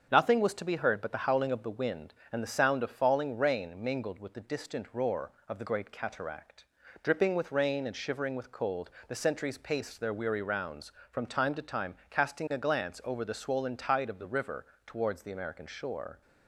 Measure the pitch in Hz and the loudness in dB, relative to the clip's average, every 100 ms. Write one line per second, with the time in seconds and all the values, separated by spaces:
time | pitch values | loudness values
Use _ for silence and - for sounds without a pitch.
0 | _ 139 165 240 202 202 180 170 143 104 | _ 6 8 6 6 2 -2 4 4 4
1 | - 110 - 135 135 123 113 107 127 85 | 0 0 2 4 4 0 -4 -2 -2 -2
2 | 76 - - 117 110 - 135 139 117 - | -10 -18 -6 -4 -2 4 4 4 -2 4
3 | 127 139 147 113 143 123 87 87 120 135 | 4 4 0 2 2 2 -4 -4 -2 -2
4 | 110 92 101 - 104 147 - 131 98 117 | -4 -6 -10 -10 -6 -6 -4 -6 -6 -2
5 | 127 87 67 - - 101 113 107 101 - | 0 0 -4 -12 -10 -8 -2 -2 -2 -6
6 | 113 - 82 78 - - _ _ - - | -6 -4 -8 -8 -14 -20 _ _ -20 -6
7 | 147 156 190 175 165 139 139 139 131 - | 0 2 4 2 0 2 2 2 -2 -4
8 | - 135 135 127 120 - 110 90 87 - | -4 -2 -2 -4 -8 -4 -2 -2 -8 -14
9 | - 120 160 - 143 127 - 147 - - | -12 0 0 0 -4 -6 -4 -4 -4 -4
10 | 113 107 113 107 98 101 87 73 - - | -4 -2 0 0 0 -2 -2 -8 -16 -20
11 | - - 120 - 135 147 147 123 92 - | -8 -6 -2 2 2 0 -4 -4 -4 -8
12 | - - 143 - 156 139 143 143 90 - | -2 2 2 0 -4 0 2 0 -2 -6
13 | 120 123 107 107 - 135 131 120 - 135 | -6 -4 -4 -4 -2 -2 -2 -4 2 2
14 | 127 95 95 131 123 69 - _ - 113 | 2 -6 -4 -2 -2 -8 -10 _ -12 0
15 | 113 92 101 95 85 80 78 - 143 87 | 0 0 -6 -6 -6 -8 -14 -8 -6 -6
16 | 57 82 _ _ | -8 -12 _ _